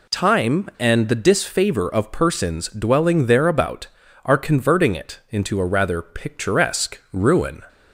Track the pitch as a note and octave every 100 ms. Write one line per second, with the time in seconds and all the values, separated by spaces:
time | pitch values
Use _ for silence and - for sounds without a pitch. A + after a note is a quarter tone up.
0 | _ - F#3 A3 A#2 D#3+ G3 - A#2+ A#2
1 | A2 A#2+ B2+ G3+ - - G3+ C3+ F2+ A2
2 | G#2 - E3+ - F2+ E2 - G#2+ A2 C#3
3 | E3+ E3+ A#2+ A#2+ E3 D3+ D#2+ A#1+ - _
4 | _ - - C#3 - D3 C#3 F3 D3 -
5 | - - _ G#2 G2+ G2 F2+ G2 F#2+ E2+
6 | - - - - - A2+ E3 - - -
7 | _ F#2 A2 F3+ C2+ D#2+ - _ _